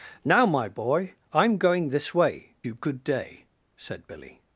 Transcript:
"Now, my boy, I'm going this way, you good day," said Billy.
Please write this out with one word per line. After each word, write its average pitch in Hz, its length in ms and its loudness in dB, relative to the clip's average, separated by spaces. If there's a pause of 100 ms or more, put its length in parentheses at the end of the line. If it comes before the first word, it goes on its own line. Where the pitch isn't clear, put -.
(240)
"Now, 208 220 4
my 135 240 0
boy, 139 460 -2 (180)
I'm 202 240 4
going 175 320 2
this 143 240 -4
way, 160 520 0
you 113 100 -6
good 135 280 -6
day," - 440 -6 (280)
said - 320 -14
Billy. 69 340 -18 (140)